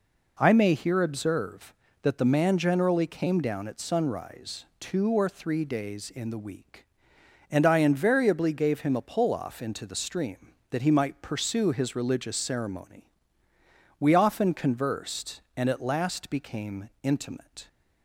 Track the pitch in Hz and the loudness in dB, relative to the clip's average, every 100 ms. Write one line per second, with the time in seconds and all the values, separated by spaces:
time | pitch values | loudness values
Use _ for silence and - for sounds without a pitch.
0 | _ _ _ - 151 226 202 151 170 185 | _ _ _ 2 6 6 6 2 0 0
1 | 170 139 160 160 95 90 - _ _ _ | 0 -2 -2 -2 -4 -12 -20 _ _ _
2 | 143 - 123 147 175 185 175 180 180 170 | -4 2 2 4 2 2 2 2 2 2
3 | 165 - 180 185 131 101 104 - - 170 | 0 -2 -2 0 -2 -6 -8 -12 -4 -2
4 | 156 95 - - - - - _ - 190 | 0 -4 -10 -16 -14 -16 -16 _ -6 -2
5 | 208 226 190 - 165 156 147 117 104 104 | 0 0 -2 -4 -4 -2 -2 -6 -6 -10
6 | - 131 113 113 104 95 _ - _ _ | -12 -8 -6 -6 -10 -14 _ -20 _ _
7 | _ _ _ _ _ 147 165 165 151 139 | _ _ _ _ _ 4 6 6 4 4
8 | 196 269 240 160 165 151 151 147 151 123 | 4 4 4 2 -2 0 0 0 -2 -2
9 | - - 233 90 - - 113 107 101 95 | -2 -2 0 0 -6 -10 -10 -8 -8 -8
10 | - 180 131 90 - _ _ 127 143 147 | -6 -4 -6 -8 -20 _ _ 0 4 4
11 | 139 - - 151 - 233 202 131 123 123 | 2 -6 -8 -6 -2 0 0 0 -2 -2
12 | 120 127 120 - - 123 110 92 - 101 | -2 -2 -2 -6 -4 -4 -6 -8 -14 -20
13 | _ _ _ _ _ _ _ _ _ _ | _ _ _ _ _ _ _ _ _ _
14 | 143 175 208 - 196 160 147 120 139 101 | 4 6 4 2 0 2 0 0 -2 -4
15 | - - - - _ - 127 127 127 147 | -6 -12 -12 -18 _ -4 -2 -2 -2 -2
16 | 180 - - 143 - 113 104 98 101 _ | -2 -6 -6 -8 -6 -8 -8 -10 -12 _
17 | 131 143 - 90 _ - - _ _ _ | -2 -2 -2 -14 _ -20 -20 _ _ _